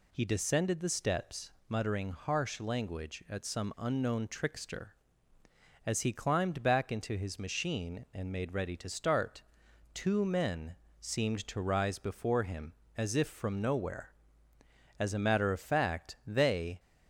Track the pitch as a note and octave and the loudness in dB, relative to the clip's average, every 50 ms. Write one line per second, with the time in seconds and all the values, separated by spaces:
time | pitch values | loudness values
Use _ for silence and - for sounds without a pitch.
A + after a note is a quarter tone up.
0 | _ _ - - A#2 G2 G#2+ - - - C#3+ D3+ F3+ F#3 F3+ D#3 F3 F3 - - | _ _ -4 -4 0 2 2 0 2 2 4 4 4 2 0 0 0 -2 -2 0
1 | - G#2+ F2+ E2 - - - - - - - - _ - A2 A2+ A2 G#2+ G#2 G2+ | 2 2 2 2 -2 -6 -12 -12 -12 -12 -18 -20 _ -2 0 0 2 2 0 0
2 | F#2+ F#2+ F2 - - - D3+ D3+ C3+ - - - A2+ G#2+ A#2+ B2 A2+ F2 E2+ D#2+ | 0 -4 -6 -6 -2 0 2 2 0 -2 -4 -6 -2 -2 0 0 0 -2 -4 -6
3 | D#2 D2+ - - - - G#2 G2+ - - - A#2 G#2 G2+ - - A2+ A#2+ C3 C3+ | -6 -6 -10 -14 -10 -8 -8 -6 -6 -4 -2 -2 -2 -2 -4 -4 -2 0 0 2
4 | C3 A#2+ A#2 A2+ A2 G#2 - - - D3+ - - - - - - - - _ _ | 2 2 0 0 -2 -4 -4 -4 -4 -4 -4 -6 -10 -8 -8 -10 -10 -12 _ _
5 | _ _ _ _ _ _ - - - - _ _ - - - - _ A#2 A2 - | _ _ _ _ _ _ -20 -20 -20 -20 _ _ -20 -20 -20 -6 _ -2 -2 2
6 | - B2+ A2+ - - C#3 D3 E3+ F#3 F#3 D#3 C#3 A#2+ B2+ B2 C3 C3 - A2+ G#2+ | 0 0 -2 0 0 2 2 4 2 0 -2 0 4 4 4 4 2 0 -4 -4
7 | - - A2+ F#2+ G2+ G2 F#2+ - G2 F2+ - - - F3 E3 G#2+ F2 E2+ F2 G#2 | -2 -4 -2 -2 -2 -4 -4 -6 -6 -4 -4 -2 -2 -2 -2 -2 -4 -4 -6 -8
8 | A#2+ _ - G2+ F#2 F#2 F#2+ F#2 F#2 E2+ F2+ G2 F#2+ F2 F2 - - F2+ - - | -10 _ -8 -6 -4 -2 -2 -2 -2 -2 0 -2 -2 -2 -4 -8 -8 -8 -8 -2
9 | - E3 D#3 A#2+ F#2+ - - - - - - - - - - - - - - - | 0 2 2 2 2 -2 -6 -18 -20 -20 -20 -20 -20 -20 -20 -20 -20 -14 -12 -2
10 | - F#3+ G3+ G#3 G3+ F#3+ F3+ F3+ E3+ A2 F2 E2 D#2 E2 E2+ - - - - - | 0 2 2 2 2 2 2 2 2 0 -2 -4 -6 -10 -12 -14 -20 -20 -20 -14
11 | - - - A#2+ A2 G#2+ A2 A2 - - - A2 F#2 F#2+ F#2+ G2 G2 G2 F#2 - | -10 -6 -2 0 2 2 0 -2 -4 -4 -4 -2 2 2 4 4 4 2 0 -2
12 | - G2+ - - - A#2 A#2+ A#2+ A2 F2+ F2+ D#2 D2+ E2 - _ - - - - | -6 -6 -6 -2 0 2 2 2 2 0 -4 -6 -6 -10 -14 _ -20 -12 -4 -2
13 | A2+ G#2 G#2+ - A2+ - - - - G#2 G2 G2 G#2 B2 C#3+ C3 F#2 E2+ - - | -2 2 2 2 0 0 -2 -4 -2 -2 0 0 0 2 0 0 0 -2 -4 -6
14 | - - _ _ - _ _ - _ - _ - - - - - - - - - | -10 -14 _ _ -20 _ _ -20 _ -20 _ -20 -20 -20 -20 -20 -20 -20 -4 -2
15 | G#2 G2+ G2+ G2+ G2+ A2 A2 G#2 G2+ G2 F#2+ F#2 - - D3 D#3 C3+ F#2 E2 D#2+ | 0 0 2 2 4 4 6 6 6 4 2 0 0 0 2 2 4 2 0 -4
16 | - - - _ _ - G#2+ B2+ D3 C#3 G#2 F2 E2+ E2+ F2+ - _ _ _ _ | -6 -14 -18 _ _ -2 2 4 4 4 4 0 -2 -4 -6 -10 _ _ _ _
17 | _ | _